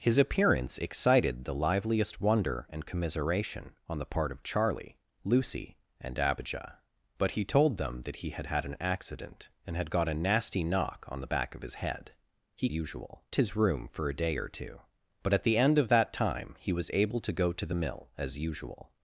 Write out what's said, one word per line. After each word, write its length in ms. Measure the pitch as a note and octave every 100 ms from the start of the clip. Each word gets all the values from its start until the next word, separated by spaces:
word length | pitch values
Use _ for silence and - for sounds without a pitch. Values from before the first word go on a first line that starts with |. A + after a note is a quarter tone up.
His 160 | A#2+ B2
appearance 600 | C3+ - G3 D2 B1+ -
excited 640 | - - B2+ C3 C#2+ B1
the 80 | B1+
liveliest 640 | C#2 D#2 F#2+ A2 A2+ G#2 -
wonder 460 | G2+ A2+ D#2 A#1+ C#2
and 160 | D#2 -
commiseration 840 | F2 E2+ D#2 D2 F#2 G#2+ - C#2+ _ -
on 120 | D#2
the 60 |
part 260 | C#2+ D#2+ D2+
of 100 | C2
Charlie, 560 | - G#2+ A2 D2+ - - _ _
Lucy, 540 | G2 B2+ - B1 - - _ _
and 180 | B1+ B1+
Abijah; 640 | C#2+ C#2 B1+ - - - _ _ _ _
but 120 | F#2+
he 140 | -
told 320 | G#2 C#3 D#3 G#2+
them 240 | C2 B1
that 140 | A#1+ C#2
he 140 | D#2
had 160 | - D2
had 180 | D2+
an 120 | C#2 -
accident, 680 | F#2 F2+ - - - - - _
and 140 | - E2+
had 140 | D#2+
got 180 | F2 D#2+
a 60 |
nasty 480 | D#2 F2+ A2 - G2
knock 420 | E2 F#2+ - - -
on 120 | C2+
the 80 | C2+
back 240 | D2 B1
of 80 | -
his 140 | A#1+
head. 380 | - E2+ - - _ _ _ _
He 120 | - C3
usual 540 | D#2+ D#2 B1 - - _
his 200 | - A2+
room 320 | G#2+ G#2+ C#2 A1+
for 220 | - D2
a 80 | C#2
day 220 | E2 C2+
or 100 | G1+
two; 320 | - - - _ _ _ _
but 140 | G2
at 80 | G2
the 160 | A2+ A2
end 180 | C3+ D3+
of 120 | A2+
that 220 | A#2 A2
time 440 | - G#2+ B1+ - -
he 160 | -
was 160 | E2+ E2+
able 280 | F#2+ G#2 A#2
to 140 | -
go 200 | E2+ F2+
to 140 | E2+ D#2
the 80 |
mill 360 | F2 D2+ - - -
as 220 | C#2 C#2
usual. 540 | D#2+ D2+ B1 - - _